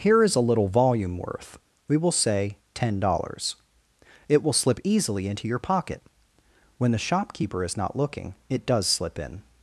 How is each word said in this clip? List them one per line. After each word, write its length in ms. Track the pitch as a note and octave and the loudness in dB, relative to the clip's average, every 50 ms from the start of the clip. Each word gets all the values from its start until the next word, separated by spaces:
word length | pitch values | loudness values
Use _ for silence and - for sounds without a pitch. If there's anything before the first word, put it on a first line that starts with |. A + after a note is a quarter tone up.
Here 220 | - G3+ A3 A3+ A3 | 4 4 6 6 4
is 120 | G3 - | 4 4
a 40 | C3 | 2
little 280 | A#2+ A#2 A#2 A2 G2+ | 2 4 4 2 2
volume 520 | F#2+ F#2 A#2+ B2+ C3 B2 A2+ G2 F2+ F2+ F2 | 4 4 4 4 4 2 2 -2 -4 -6 -6
worth, 400 | - - - - - - - - _ _ _ _ _ | -8 -8 -10 -10 -12 -18 -20 -20 _ _ _ _ _
we 80 | - C#3+ | -2 0
will 160 | D#3 E3 F3 | 0 2 0
say, 460 | D#3+ - - A#2 G#2 G2 G2+ G#2 G#2 _ _ _ _ | 0 2 0 2 0 0 -2 -2 -6 _ _ _ _
ten 260 | - B2 A2+ G#2 F#2+ | -2 -2 -2 0 0
dollars. 560 | F#2+ G2 E2+ - - - - - - - - _ _ _ _ _ _ _ _ _ - - - - _ | 2 2 2 0 -2 -6 -8 -8 -8 -8 -8 _ _ _ _ _ _ _ _ _ -20 -20 -20 -20 _
It 140 | - D3+ D3 | 2 2 4
will 100 | - D#3 | 4 2
slip 280 | C3 - - C3+ A#2+ - - | 0 2 2 2 0 0 0
easily 440 | F#3+ G#3+ G#3+ E3 - G2+ G2+ F#2 | 0 0 2 0 0 -4 -4 -4
into 200 | G2 G2+ - - | -4 -6 -4 -4
your 120 | A2 A#2+ | -4 -4
pocket. 440 | B2+ - - F#3+ F#3 - - D#2+ - _ _ _ _ _ _ _ _ _ _ _ _ _ _ _ | -4 -2 0 -2 -2 -2 -6 -12 -12 _ _ _ _ _ _ _ _ _ _ _ _ _ _ _
When 140 | _ B2+ A#2+ | _ 2 2
the 60 | A#2 | 2
shopkeeper 680 | A2 - - F3 F#3 G#3 - - - A2 F#2+ - F2+ F#2 | 0 0 0 -2 -2 -2 -4 -6 -6 -6 -4 -4 -4 -4
is 100 | E2+ - | -4 -4
not 220 | A2 F#2+ - - | -4 -4 -4 -2
looking, 380 | B2 C#3+ C#3+ - - F2+ F#2+ F#2+ _ _ _ | -2 -4 -4 -4 -10 -12 -12 -14 _ _ _
it 160 | C3 B2 - | -4 -4 0
does 220 | - B2+ A2 F#2 | 0 0 2 2
slip 320 | - - - F2+ E2 - - | 0 -2 -2 -2 -6 -6 -8
in. 220 | D2+ B1 C2+ G2+ - _ _ _ | -10 -10 -12 -16 -18 _ _ _